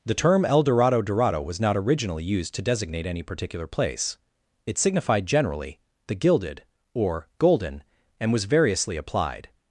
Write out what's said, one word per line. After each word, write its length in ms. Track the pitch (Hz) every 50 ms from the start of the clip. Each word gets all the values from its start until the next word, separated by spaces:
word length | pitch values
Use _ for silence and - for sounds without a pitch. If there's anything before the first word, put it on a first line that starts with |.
| _
The 120 | 113 107
term 300 | - - 165 190 196 180
El 180 | - 139 151 151
Dorado 400 | 135 123 117 120 127 127 117 104
Dorado 360 | 101 101 107 123 110 85 76
was 200 | 71 82 85 85
not 180 | 113 104 101
originally 460 | 101 95 113 156 151 117 95 82 78 82
used 320 | 92 104 95 82 - -
to 80 | - 98
designate 420 | 120 123 107 107 80 80 82 82
any 160 | 90 87 85
particular 460 | 80 - 82 - - - - 87 82
place; 500 | - - - 131 76 62 60 - - - _ _ _ _ _ _ _ _ _ _
it 140 | - 110 -
signified 480 | - 196 190 175 - - 113 104 95
generally 520 | 90 135 147 143 90 73 76 71 73 - _ _ _ _ _ _
'the 80 | - 107
gilded,' 480 | 95 - 170 175 127 92 76 73 - _ _ _ _ _ _ _
or 320 | 123 107 92 82 80 - _ _
'golden,' 460 | _ 156 175 175 120 95 73 69 71 _ _ _ _ _ _ _ _
and 140 | 113 110 120
was 120 | 113 98
variously 520 | 101 143 160 160 113 95 - - - 90
applied. 520 | 76 76 - - 104 82 71 60 52 - - _ _ _ _